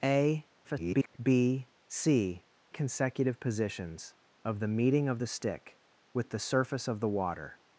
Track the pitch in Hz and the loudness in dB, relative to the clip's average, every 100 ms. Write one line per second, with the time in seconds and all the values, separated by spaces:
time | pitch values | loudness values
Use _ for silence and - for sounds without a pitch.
0 | 135 139 147 156 - _ - 147 170 143 | 4 4 4 2 -6 _ -8 -4 0 0
1 | - - 123 127 123 131 127 _ _ - | 0 -2 4 4 4 0 -6 _ _ -2
2 | 160 135 95 90 _ _ _ - 139 - | 2 4 2 -4 _ _ _ -6 -4 0
3 | 131 - 131 120 127 107 107 - 87 82 | -2 2 -2 0 -4 0 -2 -4 -10 -10
4 | - _ _ _ 110 104 107 110 123 143 | -16 _ _ _ -6 -4 -2 2 4 4
5 | 143 120 120 - 117 80 - _ _ _ | 0 -2 -4 -4 -4 -6 -12 _ _ _
6 | _ 123 - 110 - 131 127 131 - 107 | _ -4 -2 -6 0 0 0 -4 -4 -2
7 | 110 101 92 82 73 - _ | 0 0 -2 -4 -10 -16 _